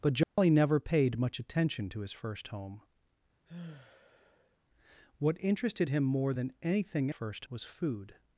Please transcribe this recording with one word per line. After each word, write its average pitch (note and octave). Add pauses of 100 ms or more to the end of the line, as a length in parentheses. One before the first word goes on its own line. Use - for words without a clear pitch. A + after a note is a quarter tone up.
But D3
Jolly E3+
never D3+
paid C3+
much B2
attention D3
to A2
his G2+
first -
home. G2+ (2250)
What D3+
interested G3
him C#3+
more C3+
than B2+ (100)
anything E3
first A2
was A#2+
food. G#2+ (240)